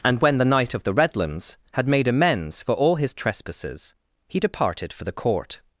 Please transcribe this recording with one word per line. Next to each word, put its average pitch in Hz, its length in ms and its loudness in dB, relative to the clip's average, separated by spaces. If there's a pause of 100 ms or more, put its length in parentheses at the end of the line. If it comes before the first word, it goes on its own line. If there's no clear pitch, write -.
And 123 180 2
when 143 180 4
the 127 60 4
Knight 131 280 2
of 82 100 -6
the 98 100 0
Redlands 92 640 0 (160)
had 127 140 0
made 139 200 2
amends 120 560 0
for 123 100 0
all 156 220 4
his 147 180 -2
trespasses, - 800 -6 (340)
he 185 120 -4
departed 92 520 -2
for - 120 -14
the 87 80 -4
court. - 500 -4 (180)